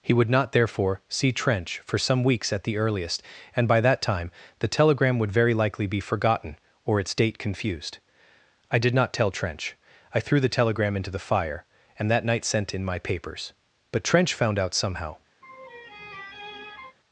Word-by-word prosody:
He - - +2
would 120 -1 +4
not, 130 +1 +3
therefore, 100 -4 +1
see 135 +5 +1
Trench 110 - -1
for - - -1
some 130 -2 +2
weeks 130 -4 +2
at 100 -4 -3
the 110 0 -3
earliest, 100 -7 -1 0.3
and 120 -1 +2
by 115 -1 +5
that 130 +1 +4
time 90 -7 -2 0.3
the - - 0
telegram 135 -5 +4
would 110 -2 -1
very 115 +3 +4
likely 110 -1 0
be 100 +1 -3
forgotten 115 +3 -1 0.3
or 105 -2 +2
its 95 - -3
date 110 -2 +1
confused. 100 -4 -6 0.7
I 120 - +4
did 125 +2 +2
not 130 -1 +3
tell - - +1
Trench. - - -6 0.4
I - - +2
threw 145 - +2
the 130 -2 +2
telegram 110 -4 +1
into 95 0 -6
the 95 - -6
fire, - - -2 0.3
and 105 - -1
that 115 0 +2
night 115 -1 0
sent 105 -3 -1
in 95 0 -5
my 90 -2 -4
papers. - - -7 0.4
But - - -2
Trench 175 0 +4
found 110 -4 0
out 95 -2 -1
somehow. 85 -6 -2
110 Hz, 180 wpm, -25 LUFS, 100-120 Hz, 0.7 s, by